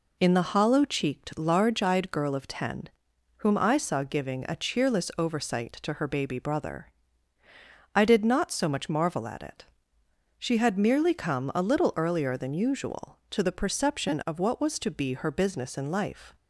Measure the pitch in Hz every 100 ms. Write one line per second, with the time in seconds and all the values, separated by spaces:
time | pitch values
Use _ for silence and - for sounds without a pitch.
0 | _ _ 180 185 175 202 214 269 285 -
1 | 156 - - - 160 170 226 226 190 185
2 | 185 151 147 139 - - 131 131 - _
3 | _ _ _ _ 208 208 202 294 - 139
4 | 139 151 135 131 - 165 - 240 262 214
5 | - - 165 160 - 120 117 - - 151
6 | 147 147 139 127 - 151 82 71 - _
7 | _ _ _ _ _ - - - _ 196
8 | 214 226 220 262 - - 165 139 - 151
9 | 170 135 110 - - - - _ _ _
10 | _ _ _ _ - 233 240 190 208 277
11 | 339 330 170 127 135 - 185 294 320 -
12 | 165 175 135 131 131 151 247 269 - -
13 | - - _ - 185 - 202 - 277 -
14 | - 285 - 160 196 254 302 - 214 151
15 | 139 127 160 135 190 170 127 - 139 190
16 | 180 - - _